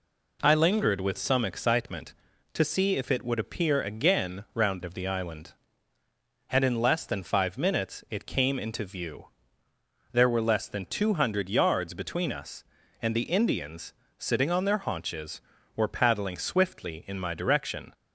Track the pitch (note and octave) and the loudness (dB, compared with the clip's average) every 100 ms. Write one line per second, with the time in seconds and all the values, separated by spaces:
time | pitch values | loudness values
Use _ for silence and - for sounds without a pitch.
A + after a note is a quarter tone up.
0 | _ _ _ _ D3 D#3 E3+ G#3+ C#3 F#2+ | _ _ _ _ 4 6 4 4 2 2
1 | F#2+ F#2 - C3 G#2 - A#2 A#2 - E2+ | 0 -2 0 0 0 0 2 0 -2 -10
2 | - - _ _ _ - D#3 - G3 E3 | -10 -20 _ _ _ -2 0 2 0 0
3 | - B2+ A#2+ A#2 G#2 - E3 C#3+ G2+ A2 | 0 -2 0 -2 -4 -2 0 2 -2 0
4 | D3 F3+ F2+ F#2 - A2+ G#2 F#2 F2 F#2 | 2 2 -2 -6 -8 0 0 0 -4 -4
5 | F#2 F#2+ F2 D#2+ D2+ _ _ _ _ _ | -2 -2 -4 -8 -12 _ _ _ _ _
6 | _ _ _ _ _ C3 C3 A#2+ A#2+ D#3 | _ _ _ _ _ 2 2 2 2 2
7 | - G2+ - G2+ F#2+ G2+ F3 D#3 G2 - | 0 -4 0 2 2 0 0 0 -4 -10
8 | - G#2 - - B2+ C#3 A2 - F#2+ F#2+ | -8 -8 -2 0 0 0 -4 -6 -6 -6
9 | E2+ C#2 - _ _ _ _ _ _ _ | -6 -8 -16 _ _ _ _ _ _ _
10 | _ B2 B2 A#2 A2+ G#2+ - G#2 F#2 - | _ 4 4 4 2 2 0 -6 -6 0
11 | A3 E3+ B2 G2+ F#2 A2+ F3 A2 E2+ E2+ | 0 2 2 0 0 2 2 2 -2 -6
12 | - E3+ E3+ D2 - - _ _ _ _ | -6 -4 -4 -4 -10 -16 _ _ _ _
13 | A2+ A2+ - F#3 A3+ G#2 D2 E2 - _ | 0 0 2 2 2 0 -4 -10 -14 _
14 | _ _ - A2+ D3 F3+ G3 G#3 - E2+ | _ _ -2 0 2 2 2 0 -2 -4
15 | - E2 D#2 - _ _ _ - G#2+ - | -4 -6 -8 -12 _ _ _ -2 -2 4
16 | B2 G#2+ G2 F2+ - F#3 F#3 - F2 D#2+ | 2 2 -2 -4 -2 2 0 0 -8 -8
17 | - G2 F2+ E2 F#2 C#3+ - D#2+ C2 _ | -8 -6 -4 -2 0 0 0 -8 -10 _
18 | _ | _